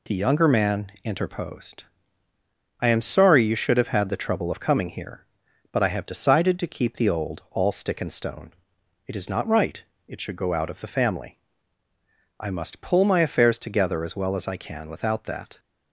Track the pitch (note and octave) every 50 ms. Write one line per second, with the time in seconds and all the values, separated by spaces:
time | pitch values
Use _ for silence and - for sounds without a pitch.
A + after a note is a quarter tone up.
0 | _ - G#2 F#2 G2 A#2+ C#3+ D#3 E3 D3+ B2+ A2 G#2+ G#2 G#2 G2+ G#2 G2 - -
1 | _ A2+ G2 - G2+ - - - F2+ F2 F#2+ - - - - - - _ _ _
2 | _ _ _ _ _ _ _ _ _ _ _ _ _ _ _ _ B2+ A#2+ A#2 A2+
3 | A2+ - - G3 F#3+ F#3+ E3 C3 A2+ G#2+ A2 - - - B2 B2 A#2 - - G#2
4 | G#2 F#2+ G2+ - - - F#2+ F2+ F#2 E2+ E2+ - - - D3 A#2+ F#2 E2+ - F2+
5 | E2+ - - - _ _ _ _ _ _ _ _ _ _ - A2+ G2+ F2+ F2 G2+
6 | - - F#2 - - C#3+ C3+ D#3+ F3 F#3 F3+ F3+ F3 - - - A#2+ A#2 _ -
7 | A#2+ G#2 E2+ E2 D#2 D2 D#2+ - _ _ - - F#2 G2+ - - - - F2+ -
8 | - E2 - - - - - D2+ D2+ D2 _ _ _ _ _ _ _ _ _ _
9 | _ - - G#2 F2+ - G2 G#2+ C3+ A3 A3 A3+ C#3+ - - - - _ _ _
10 | _ - C3 - - - F#2 F2 G2 F2+ F2 D#2+ D#2+ D#2 D#2 - - - - C3+
11 | B2 A2+ F#2+ D2 A#1+ - _ _ _ _ _ _ _ _ _ _ _ _ _ _
12 | _ _ _ _ _ _ _ _ G#2+ G#2 F#2+ F2 D#2+ - - _ - - F3+ F3+
13 | G3 G#3 F#3+ F3 E3 C#3+ - - A#2+ A#2 A#2 - - A#2 G#2 G#2+ F#2+ F2+ F#2+ D#2+
14 | E2 E2+ - G2 F#2+ F#2+ G2 F#2+ - - F#2+ F2+ - - D#2 D2+ D#2 D#2 E2 -
15 | - A2 A2 A2 _ - D2+ - - _ - _ _ _ _ _ _ _